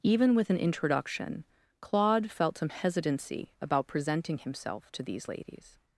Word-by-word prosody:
Even 240 +3 +6
with 225 -4 +4
an 185 - +4
introduction, 170 0 -1 0.3
Claude 215 +1 +3
felt 165 -2 0
some 160 - -2
hesitancy 165 -5 -2
about 140 -3 +1
presenting 155 +2 -2
himself 135 +1 -8
to - - -6
these - - -8
ladies. - - -12
170 Hz, 140 wpm, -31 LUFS, 150-215 Hz, 0.3 s, Even